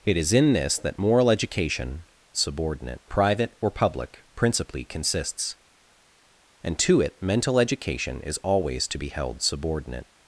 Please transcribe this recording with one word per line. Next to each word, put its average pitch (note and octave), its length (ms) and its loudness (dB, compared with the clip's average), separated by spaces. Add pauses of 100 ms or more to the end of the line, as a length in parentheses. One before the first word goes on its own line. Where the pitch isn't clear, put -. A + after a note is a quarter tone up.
It G2 140 2
is E2 160 2
in C#3 200 6
this D2 260 0
that - 180 -4
moral A#2+ 320 4
education, D#2+ 760 -2 (300)
subordinate C#2+ 680 -4
private G#2 560 2
or G#2+ 120 2
public, - 520 -2 (120)
principally A#2 480 0
consists; - 720 -6 (1040)
and - 160 -4
to F3 220 4
it D2 200 -2
mental A#2+ 380 2
education C#2 640 -2
is - 180 -6
always F2 500 0
to - 100 -6
be C#2+ 120 -4
held C2 320 -6
subordinate. C#2 680 -4 (220)